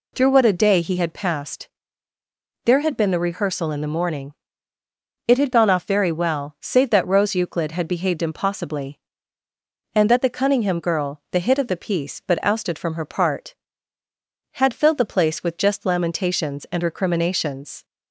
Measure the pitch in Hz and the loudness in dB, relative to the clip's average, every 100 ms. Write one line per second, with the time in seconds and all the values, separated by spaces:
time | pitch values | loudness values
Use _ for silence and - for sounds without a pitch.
0 | _ - 262 262 233 180 208 185 165 180 | _ 0 4 6 4 2 2 2 0 -2
1 | 170 - 185 156 143 - - _ _ _ | -2 -4 -4 -4 -8 -14 -18 _ _ _
2 | _ _ _ _ _ _ - 269 302 226 | _ _ _ _ _ _ 2 2 2 0
3 | 202 180 175 170 196 - 156 147 147 156 | 0 2 -2 -2 -4 -2 -4 -2 -4 -2
4 | 175 147 135 - _ _ _ _ _ _ | -2 -4 -10 -16 _ _ _ _ _ _
5 | _ _ - 247 277 247 214 180 - 196 | _ _ 2 2 4 4 4 2 0 0
6 | 185 160 170 151 143 _ - 247 262 202 | 0 0 -2 -2 -6 _ 0 2 4 2
7 | 180 196 208 180 180 175 156 165 160 175 | 4 2 2 -2 -2 -2 -4 -4 -4 -2
8 | 185 165 160 - 196 202 151 147 139 143 | -2 -2 -4 -2 -4 -4 -6 -6 -6 -12
9 | _ _ _ _ _ _ _ _ _ 214 | _ _ _ _ _ _ _ _ _ 0
10 | 208 247 254 - 269 269 202 170 175 160 | 4 4 2 0 0 2 2 0 0 -2
11 | 143 147 _ 180 180 269 247 180 - 185 | -2 -8 _ -2 2 0 0 -4 -2 -4
12 | 143 - - 175 - 220 - 165 175 160 | -4 -10 -2 0 0 -2 -4 -4 -4 -6
13 | 156 - 170 139 - _ _ _ _ _ | -6 0 0 0 -10 _ _ _ _ _
14 | _ _ _ _ _ - 269 - 302 311 | _ _ _ _ _ -2 -2 4 2 2
15 | 226 - 160 - 175 - 196 - 196 175 | 0 2 0 0 -6 0 -2 0 -2 0
16 | 170 - 180 175 151 139 - 175 170 - | -2 -2 -4 -2 -4 -6 -6 -4 -4 -2
17 | 185 170 170 185 151 135 143 - _ _ | -2 0 0 -2 -4 -6 -12 -18 _ _
18 | _ | _